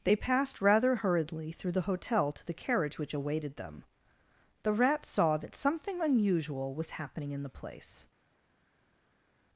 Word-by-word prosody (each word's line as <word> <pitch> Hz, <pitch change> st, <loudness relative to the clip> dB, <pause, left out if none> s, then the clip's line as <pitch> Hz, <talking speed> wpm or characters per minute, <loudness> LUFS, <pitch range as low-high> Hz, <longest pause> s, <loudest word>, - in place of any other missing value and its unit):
They 200 Hz, +3 st, +6 dB
passed 260 Hz, +3 st, 0 dB
rather 220 Hz, +6 st, +6 dB
hurriedly 165 Hz, -7 st, -1 dB
through 175 Hz, +2 st, -5 dB
the 185 Hz, +1 st, -1 dB
hotel 190 Hz, -3 st, +1 dB
to -, -, -13 dB
the 170 Hz, -, -3 dB
carriage 165 Hz, -, -1 dB
which 150 Hz, -1 st, -4 dB
awaited 145 Hz, 0 st, -3 dB
them. 75 Hz, -2 st, -11 dB, 0.8 s
The 215 Hz, -, +2 dB
Rat 260 Hz, +7 st, +3 dB
saw 155 Hz, -2 st, +3 dB
that 155 Hz, -, -11 dB
something 330 Hz, +6 st, 0 dB
unusual 170 Hz, -, +1 dB
was 160 Hz, +3 st, -5 dB
happening 145 Hz, -1 st, -7 dB
in 140 Hz, 0 st, -5 dB
the 140 Hz, -, -7 dB
place. -, -, -8 dB
170 Hz, 150 wpm, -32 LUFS, 150-230 Hz, 0.8 s, They